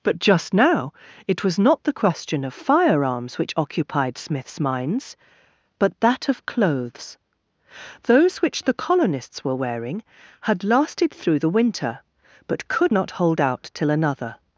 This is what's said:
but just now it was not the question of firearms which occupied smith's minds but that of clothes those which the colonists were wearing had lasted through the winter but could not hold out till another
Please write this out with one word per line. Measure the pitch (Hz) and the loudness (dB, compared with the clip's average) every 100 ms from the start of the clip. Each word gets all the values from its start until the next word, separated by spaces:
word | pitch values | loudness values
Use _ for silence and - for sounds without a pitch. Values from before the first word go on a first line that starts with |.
but | 208 - | -2 0
just | - 175 - | 2 2 2
now | 190 285 240 127 _ - - - | 2 4 2 -2 _ -20 -12 -4
it | 185 | -2
was | 196 170 | 0 2
not | 214 339 | 4 4
the | - | 0
question | - 196 - - 151 | 0 0 0 -6 -4
of | 135 | -6
firearms | - - 302 349 151 139 123 123 - | -6 2 2 4 2 0 -2 -6 -6
which | - | -4
occupied | - 147 - - 147 131 123 | -2 -2 -4 -2 -2 -2 -6
smith's | - 143 - - | -6 -6 -6 -4
minds | 139 131 131 233 - - _ _ _ _ _ _ | -4 -2 -4 -4 -6 -20 _ _ _ _ _ _
but | 196 _ | -2 _
that | 226 254 - | 0 2 -2
of | 254 | -4
clothes | - - 190 139 120 - - - _ _ _ _ _ - - - | -4 0 0 0 -4 -10 -20 -20 _ _ _ _ _ -20 -20 -10
those | - 247 359 - | 4 4 4 2
which | 311 - | -2 0
the | - | -2
colonists | - - 359 254 135 - - | -4 0 2 2 -2 -8 -8
were | 139 | -4
wearing | 131 127 117 117 190 - _ - _ | -2 -2 -4 -6 -8 -12 _ -20 _
had | - 185 | -2 -2
lasted | 202 240 311 - 330 | 2 2 2 0 -2
through | - - 147 | 0 0 2
the | 160 | 2
winter | 208 240 - 127 120 _ _ _ _ - | 2 0 0 -6 -8 _ _ _ _ -6
but | - - | -6 -4
could | - 339 | -2 2
not | 208 160 | 0 -2
hold | - 170 160 | 0 0 2
out | 139 127 - | 0 -2 -12
till | - 147 | -4 0
another | 151 156 135 117 - _ | 2 0 -2 -8 -12 _